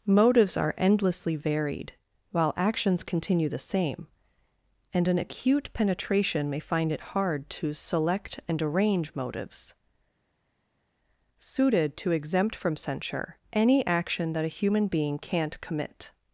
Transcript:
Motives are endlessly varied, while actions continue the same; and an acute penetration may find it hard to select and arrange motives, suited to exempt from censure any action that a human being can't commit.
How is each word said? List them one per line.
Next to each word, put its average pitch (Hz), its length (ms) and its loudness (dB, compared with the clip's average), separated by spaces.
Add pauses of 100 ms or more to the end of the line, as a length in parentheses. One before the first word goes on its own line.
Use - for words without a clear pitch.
Motives 208 520 6
are 156 200 0
endlessly 190 580 2
varied, 151 580 -2 (380)
while 165 260 2
actions 185 460 0
continue 165 460 0
the 139 100 -4
same; 160 480 -2 (840)
and 175 140 2
an 180 100 2
acute - 560 -2
penetration 196 760 0
may 143 100 -4
find 160 320 -2
it 156 100 -4
hard 190 480 -4
to 151 240 -4
select 165 760 -2
and 160 140 -2
arrange 170 540 0
motives, - 600 -8 (1600)
suited 208 600 0
to - 140 -2
exempt 170 440 0
from 160 200 -2
censure - 600 -4 (160)
any 254 320 4
action 170 480 -2
that 160 120 0
a 160 40 -2
human 208 380 0
being 147 300 0
can't 160 440 -4
commit. - 500 -8 (220)